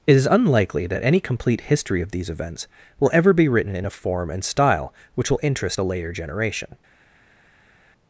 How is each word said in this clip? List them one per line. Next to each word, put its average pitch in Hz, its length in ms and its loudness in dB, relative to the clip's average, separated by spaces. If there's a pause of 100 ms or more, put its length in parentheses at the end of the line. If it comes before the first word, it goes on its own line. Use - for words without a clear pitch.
It 143 80 8
is 135 100 4
unlikely 117 600 2
that 95 160 -4
any 156 160 4
complete - 500 -2
history 101 320 0
of 90 80 -6
these 90 200 -6
events 82 380 -10 (320)
will 139 140 2
ever 170 200 6
be 165 140 4
written 104 280 0
in 90 120 -4
a 98 60 -6
form 90 400 -4
and 92 140 -8
style 98 500 0 (200)
which - 140 -2
will 135 140 0
interest 131 380 -2
a 98 40 -2
later 90 300 -4
generation. 90 640 -8 (1300)